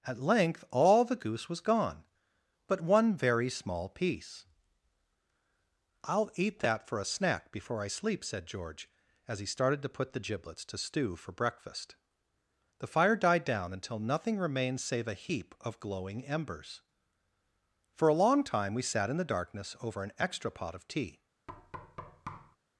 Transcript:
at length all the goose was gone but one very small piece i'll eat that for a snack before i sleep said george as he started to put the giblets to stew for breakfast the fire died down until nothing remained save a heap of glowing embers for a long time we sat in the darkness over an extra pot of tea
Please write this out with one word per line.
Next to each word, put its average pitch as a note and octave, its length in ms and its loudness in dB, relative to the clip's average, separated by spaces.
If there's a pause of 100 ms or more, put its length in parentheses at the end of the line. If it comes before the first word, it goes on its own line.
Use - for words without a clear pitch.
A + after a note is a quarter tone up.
at A#2 140 -6
length E3 520 4
all F#3+ 340 8
the B3 100 -2
goose A2 320 -4
was - 140 -6
gone E2+ 440 0 (640)
but F#3 120 0
one G3+ 380 6
very B2 320 4
small F#2 400 -6
piece - 560 -4 (1600)
i'll G3 300 0
eat G3 260 0
that A2+ 260 2
for A2 120 -2
a G2 60 -2
snack - 460 0
before G#2+ 300 -6
i G2+ 80 -4
sleep - 340 -4
said F#2+ 220 -6
george E2+ 440 -10 (380)
as G#2+ 120 -6
he G2+ 80 -6
started C#3 340 0
to - 140 -8
put C3 180 -4
the B2+ 60 -4
giblets F#2 460 -8
to - 120 -12
stew A2+ 380 -2
for - 160 -14
breakfast - 640 -4 (840)
the B2+ 100 -6
fire F#3+ 280 4
died F3 280 4
down G2 300 -2
until F#2+ 240 -8
nothing D3 400 -2
remained C3 440 -2
save A#2 260 -2
a G#2 160 -8
heap - 360 -6
of - 200 -8
glowing G2+ 440 -6
embers C#3 600 -8 (1080)
for - 160 4
a D#3 140 6
long C4+ 220 6
time G#2 320 -2
we B2 80 -2
sat G#2 260 0
in C#3+ 80 -2
the F3+ 80 -2
darkness G2 560 -6
over G#2 220 -6
an G2+ 160 -8
extra - 320 -2
pot E2+ 240 -8
of - 120 -18
tea G#2 340 -6 (1600)